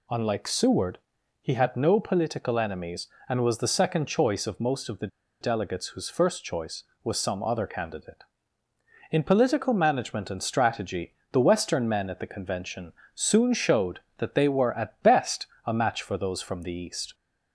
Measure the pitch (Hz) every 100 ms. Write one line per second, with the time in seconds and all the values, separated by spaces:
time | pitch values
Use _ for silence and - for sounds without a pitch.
0 | _ 120 110 101 - - 254 185 90 -
1 | _ _ _ _ - 123 127 120 147 208
2 | - 185 160 131 - 117 110 92 87 87
3 | - _ - 123 120 113 123 - 185 165
4 | 143 - 131 101 - - 120 135 - 104
5 | 101 _ _ _ 123 113 98 92 - -
6 | - - 175 - - 85 80 - - _
7 | 117 104 - 98 - 117 98 - 82 80
8 | - - - _ _ _ _ _ _ _
9 | - 160 147 196 262 302 - 214 156 139
10 | 110 110 95 92 - - 120 113 92 90
11 | 85 _ _ 135 135 220 - 147 113 107
12 | 95 90 113 - 92 92 92 - 87 _
13 | - - - 214 247 233 - 127 92 87
14 | _ - 110 - 143 135 123 113 110 _
15 | 208 240 - - - _ - 113 110 -
16 | - 98 95 90 - 90 80 87 85 -
17 | - - _ _ _